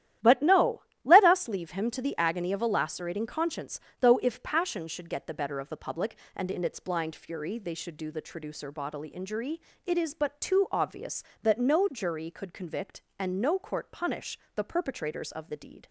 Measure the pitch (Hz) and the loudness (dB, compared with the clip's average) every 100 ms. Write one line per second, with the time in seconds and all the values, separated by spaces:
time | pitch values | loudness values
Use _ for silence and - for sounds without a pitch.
0 | _ _ 220 269 302 285 160 90 _ _ | _ _ 6 6 6 6 4 0 _ _
1 | 240 349 381 359 - 196 165 185 226 - | 8 10 10 4 0 -6 -6 -4 -4 -2
2 | 254 - 165 175 175 196 226 180 151 - | -4 0 0 0 -2 0 0 0 -2 -4
3 | 175 185 226 - 330 - 139 - - _ | -6 -4 -4 -2 -2 -4 -10 -14 -16 _
4 | 247 247 247 - - 311 359 196 160 - | 6 6 4 -2 -2 -2 0 -6 -8 -10
5 | 170 151 - 156 143 139 139 151 - 143 | -8 -8 -6 -6 -4 -4 -6 -8 -6 -4
6 | 220 - - - 180 180 175 - - 175 | -4 -6 -16 -8 -4 -2 -4 -4 -4 -2
7 | 160 - - 160 151 226 185 160 - 156 | -4 -8 -10 -6 -6 -6 -6 -8 -10 -8
8 | 156 156 - 165 151 151 143 151 143 147 | -8 -8 -8 -12 -10 -10 -10 -6 -6 -6
9 | 151 180 185 214 262 330 _ _ - 349 | -10 -10 -6 -6 -6 -8 _ _ -2 0
10 | 320 - 285 _ - 381 381 180 156 - | 0 -2 -4 _ 2 2 2 0 -2 -4
11 | - - - _ 220 214 247 320 392 269 | -10 -10 -14 _ 0 2 4 4 2 0
12 | 180 160 160 - 185 - 175 147 - - | -4 -4 -8 -10 -12 -10 -6 -6 -6 -14
13 | _ _ 185 185 247 381 - 175 - - | _ _ -2 0 0 0 -2 -6 -6 -6
14 | 349 202 - - _ - 208 339 349 - | -4 -4 -8 -14 _ -6 -2 -2 -4 -6
15 | 151 147 151 160 160 151 85 - - | -6 -6 -8 -10 -8 -12 -12 -18 -20